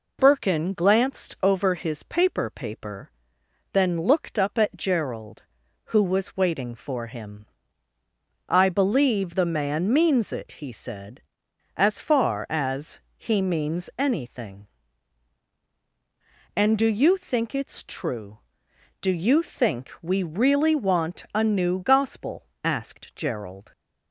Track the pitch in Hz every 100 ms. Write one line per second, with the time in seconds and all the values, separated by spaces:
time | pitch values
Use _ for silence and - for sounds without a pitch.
0 | _ - 269 294 202 160 170 190 180 220
1 | 262 - - - 196 190 190 180 165 151
2 | - - 370 - 117 - 120 110 104 98
3 | 135 _ _ _ _ _ _ 196 185 170
4 | 175 311 - - 202 - 214 180 196 175
5 | 143 113 110 110 _ _ _ _ - 214
6 | 185 190 185 - 185 147 123 117 - 123
7 | 113 117 107 104 107 _ _ _ _ _
8 | _ _ _ _ _ 185 190 180 196 247
9 | 285 208 185 175 175 160 143 156 185 277
10 | 339 262 208 117 - - 139 113 - 101
11 | 98 127 _ _ _ _ _ - 202 -
12 | - 294 147 104 - 156 135 135 160 -
13 | _ _ - 208 190 165 151 165 - -
14 | 285 196 120 - 107 98 104 _ _ _
15 | _ _ _ _ _ _ _ _ _ _
16 | _ _ _ _ _ - 214 214 226 208
17 | 302 381 - 233 226 269 277 - - -
18 | 165 120 104 107 _ _ _ _ _ _
19 | 190 175 190 294 320 - 220 120 - -
20 | 165 196 170 160 262 285 311 311 196 180
21 | 160 - - 214 220 202 175 185 185 269
22 | 277 - 127 90 _ _ 165 135 - -
23 | - - 151 107 95 95 - _ _ _
24 | _